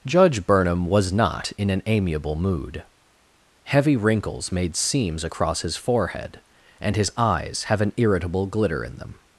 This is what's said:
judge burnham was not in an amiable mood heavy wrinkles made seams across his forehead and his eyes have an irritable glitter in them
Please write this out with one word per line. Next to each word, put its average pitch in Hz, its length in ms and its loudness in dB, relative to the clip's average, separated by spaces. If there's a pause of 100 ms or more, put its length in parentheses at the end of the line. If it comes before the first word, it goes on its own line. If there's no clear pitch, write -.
judge 147 420 4
burnham 90 400 4
was 92 260 2
not 101 460 0
in 101 100 0
an 95 160 0
amiable 82 500 0
mood 78 480 -2 (800)
heavy 143 320 2
wrinkles 107 560 0
made 90 240 -2
seams 82 480 -2
across 80 380 -2
his 82 160 -6
forehead 98 640 -2 (380)
and - 160 -2
his 104 200 0
eyes - 500 -2
have 107 160 0
an 104 160 0
irritable 95 500 0
glitter 95 360 -2
in 60 140 -10
them - 240 -14 (180)